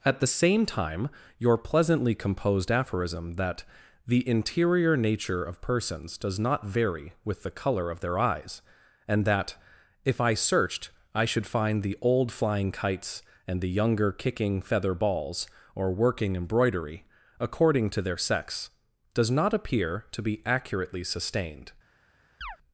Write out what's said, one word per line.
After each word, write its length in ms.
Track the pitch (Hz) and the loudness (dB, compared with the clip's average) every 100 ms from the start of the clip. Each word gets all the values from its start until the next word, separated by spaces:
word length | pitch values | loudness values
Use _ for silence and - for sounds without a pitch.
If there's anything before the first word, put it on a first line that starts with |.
At 160 | 139 131 | 2 2
the 80 | 131 | 0
same 380 | - 175 208 | 4 4 4
time 440 | 220 - 78 80 135 - - - | 2 0 -2 -2 -6 -6 -20 0
your 200 | 120 113 | 2 2
pleasantly 580 | - 160 160 156 123 | 4 2 4 4 2
composed 560 | 104 101 95 104 98 92 | 2 0 0 2 2 2
aphorism 640 | 117 131 92 87 82 85 | 0 0 -2 -2 -4 -6
that 300 | 85 92 - - - - _ - | -4 -4 -4 -12 -20 -20 _ 0
the 200 | 123 127 | 2 4
interior 720 | 113 - - 170 180 165 151 | 0 0 0 2 4 4 2
nature 460 | 110 107 - 90 | 2 0 -2 -4
of 180 | 85 92 | -4 -6
persons 560 | - 123 - 80 78 - | -2 -2 -2 -8 -10 -6
does 220 | 104 95 | -6 -2
not 260 | 117 143 | -2 -2
vary 480 | 104 107 110 80 73 - | -2 0 0 -2 -10 -8
with 200 | 107 98 | -6 -4
the 80 | 92 | -6
colour 400 | - 143 107 85 | -4 -2 0 -2
of 80 | 82 | -4
their 180 | 87 90 | -2 0
eyes, 440 | 117 78 - - _ - _ _ - | 0 -2 -8 -16 _ -20 _ _ 0
and 180 | 107 | 2
that 300 | 107 101 - - - - _ _ | 4 2 0 -10 -20 -20 _ _
if 140 | - - | -2 2
I 140 | 120 | 0
searched 560 | 110 - 180 92 - - - _ | 2 2 2 2 -4 -12 -20 _
I 120 | 110 | -2
should 220 | 113 117 101 | 0 0 0
find 360 | 117 107 107 | 0 2 0
the 140 | 98 - | -2 0
old 300 | 123 127 123 | 2 2 2
flying 400 | - 110 101 98 | 0 0 2 0
kites 500 | - 101 95 - - - _ - | 0 -2 -2 -6 -14 -18 _ -6
and 140 | 92 | -2
the 80 | 92 | 0
younger 420 | 92 113 107 104 | 2 2 4 2
kicking 500 | - 131 - 104 98 | 0 -4 0 0 0
feather 340 | - 107 98 | 0 0 0
balls 520 | 87 107 87 76 90 - - - | 0 0 0 -4 -8 -10 -14 -14
or 180 | - 95 | -4 -2
working 420 | 92 120 - 101 | 2 2 2 -2
embroidery, 680 | 92 87 113 127 92 76 82 - _ _ _ | -2 0 2 2 0 -6 -12 -18 _ _ _
according 520 | 120 - 160 139 107 | -8 4 4 4 0
to 100 | 107 | -2
their 160 | 92 87 | -4 -4
sex, 540 | - 101 - - - _ _ _ _ | -2 -2 -2 -12 -12 _ _ _ _
does 160 | - 113 | 0 2
not 240 | 131 190 | 2 2
appear 540 | 214 - 123 82 98 - | 0 0 -2 0 -4 -8
to 80 | - | -6
be 220 | 107 107 | -4 -4
accurately 580 | - 127 - 98 90 92 | -2 -2 -2 -4 -4 -6
sustained. 680 | 87 - - 110 85 71 60 - _ _ _ _ _ _ 1077 740 _ | -6 -6 -4 -4 -6 -10 -18 -20 _ _ _ _ _ _ -14 -14 _